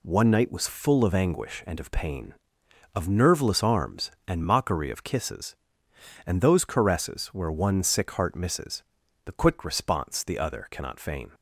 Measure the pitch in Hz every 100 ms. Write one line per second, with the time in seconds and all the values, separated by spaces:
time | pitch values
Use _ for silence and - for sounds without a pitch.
0 | 82 92 113 110 123 - - - - 143
1 | 107 92 92 82 - - - 78 - -
2 | 80 69 53 - _ _ _ _ _ 101
3 | 87 101 139 170 123 95 107 110 60 -
4 | - _ - 87 82 120 - 85 71 55
5 | - 127 - - - _ _ _ _ _
6 | - - - 90 127 180 - - 101 85
7 | - - - 95 82 78 101 98 92 -
8 | - - 90 - 90 - - - _ _
9 | _ _ - - 165 - - - - 80
10 | - - - 90 78 58 - - 67 -
11 | - 71 57 _